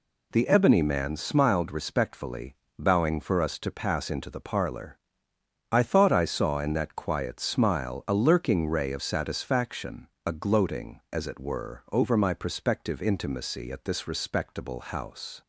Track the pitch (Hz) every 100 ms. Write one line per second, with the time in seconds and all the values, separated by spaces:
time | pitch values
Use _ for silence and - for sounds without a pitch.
0 | _ _ _ 113 95 - 185 101 73 71
1 | 69 78 - 147 135 95 78 76 - -
2 | 113 - 67 60 62 _ _ - 87 90
3 | 80 78 - 92 78 - 101 - 104 80
4 | - 73 76 71 - 104 85 58 64 -
5 | _ _ _ _ _ _ _ 120 117 190
6 | 196 104 85 - 85 73 73 78 78 -
7 | - 76 65 - - - 110 82 64 65
8 | - 101 131 175 - 92 78 80 69 67
9 | - 82 76 80 - 127 120 - 64 55
10 | - _ - 80 101 107 92 62 57 -
11 | _ 82 76 62 67 64 55 60 _ 120
12 | 110 113 98 87 90 - - 110 - 71
13 | 101 98 80 64 - - 60 69 - 90
14 | - 78 - 95 - - 62 62 - 78
15 | 55 - - -